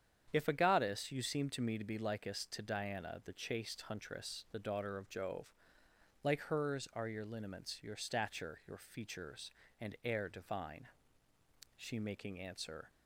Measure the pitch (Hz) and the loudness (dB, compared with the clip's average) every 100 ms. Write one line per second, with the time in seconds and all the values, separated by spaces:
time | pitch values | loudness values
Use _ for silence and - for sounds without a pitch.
0 | _ _ - 151 151 147 175 190 107 101 | _ _ 2 4 4 6 8 10 8 2
1 | - 135 120 143 139 - 117 110 107 110 | -2 -2 2 2 2 2 2 2 0 0
2 | 110 104 - 101 - - 107 104 101 98 | 2 0 0 -2 -2 -4 0 0 2 0
3 | 82 - - - - 117 107 - - 107 | -2 -6 -8 -8 0 0 0 -8 -4 -6
4 | - - - - - 110 104 104 101 98 | -4 -6 -6 -8 -6 -4 0 0 0 -2
5 | 101 98 95 87 - - - - - - | -4 -2 -2 -2 -6 -20 -20 -20 -20 -20
6 | - - 143 147 - 156 147 139 - 117 | -20 -2 2 2 2 2 2 0 -4 -2
7 | 113 107 107 113 104 101 - - 110 104 | -2 -2 -4 -4 -4 -6 -6 -8 -8 -6
8 | - 120 104 - 85 78 - 101 - - | 0 2 2 0 -6 -8 -10 -10 -8 -8
9 | 107 - 82 - - - - _ 107 98 | -6 -6 -6 -8 -12 -14 -20 _ -6 -2
10 | 120 113 98 92 - 101 78 76 - - | 0 0 0 -6 -4 -4 -4 -8 -14 -20
11 | _ _ _ _ _ _ - - - 117 | _ _ _ _ _ _ -20 -12 -4 0
12 | 104 98 104 92 92 92 - 80 - _ | 0 -2 -4 -6 -6 -6 -6 -6 -10 _